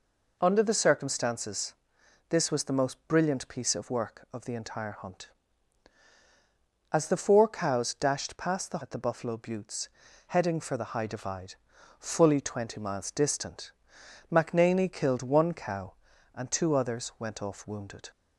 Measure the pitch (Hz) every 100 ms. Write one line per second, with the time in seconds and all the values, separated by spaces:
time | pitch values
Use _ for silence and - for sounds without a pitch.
0 | _ _ _ _ 180 202 214 208 170 143
1 | 135 - 120 117 110 98 - _ _ _
2 | _ _ _ 165 - 147 - 135 131 -
3 | _ 160 156 131 - - 117 - - 123
4 | 107 - - 123 - 117 110 - 107 104
5 | 98 95 - _ _ _ _ _ _ _
6 | _ _ _ _ _ _ _ _ _ 156
7 | - 180 - 202 220 - 165 127 120 -
8 | 143 143 - - 175 185 - 165 135 123
9 | 120 - 123 113 113 110 104 - - _
10 | - - _ 180 175 165 - 131 107 120
11 | 110 110 98 95 92 - _ _ - _
12 | - - 160 143 - 131 117 - 104 98
13 | - - 147 - 92 - - _ _ -
14 | - - _ 165 156 170 175 185 185 -
15 | 143 127 127 147 160 - - 98 92 _
16 | _ _ _ - 127 - 170 139 123 117
17 | - _ 110 - 101 95 - 104 101 -
18 | - _ _